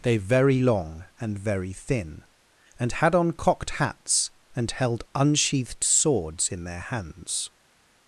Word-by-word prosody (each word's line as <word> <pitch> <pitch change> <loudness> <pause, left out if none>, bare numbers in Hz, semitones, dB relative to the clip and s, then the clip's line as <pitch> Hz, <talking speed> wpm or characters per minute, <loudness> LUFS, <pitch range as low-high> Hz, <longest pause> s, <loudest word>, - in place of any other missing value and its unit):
They 120 -2 +2
very 130 +6 +3
long 95 -9 0
and 105 -3 -6
very 95 -2 -4
thin, 95 - -6 0.6
and 120 -1 -2
had 165 +8 +2
on 170 -2 +3
cocked - - -1
hats, - - +1 0.2
and 115 -3 -2
held 120 -3 -2
unsheathed 140 -3 +2
swords 80 +3 +4
in 90 -3 -9
their 85 0 -10
hands. 90 -5 -6
115 Hz, 135 wpm, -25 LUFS, 95-130 Hz, 0.6 s, swords